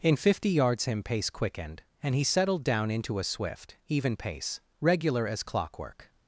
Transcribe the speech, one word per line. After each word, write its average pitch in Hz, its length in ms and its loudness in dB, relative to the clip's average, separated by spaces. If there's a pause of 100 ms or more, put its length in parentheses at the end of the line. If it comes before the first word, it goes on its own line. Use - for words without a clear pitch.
In 160 140 6
fifty 202 340 2
yards 131 360 4
him 107 180 -2
pace 110 260 -2
quickened, 80 540 -6 (180)
and 135 140 0
he 143 80 2
settled 185 400 2
down 110 260 2
into 110 300 -2
a 95 40 -2
swift - 520 -6 (140)
even 135 260 0
pace, - 460 -8 (180)
regular 151 480 2
as 107 160 -4
clockwork. - 680 -6 (180)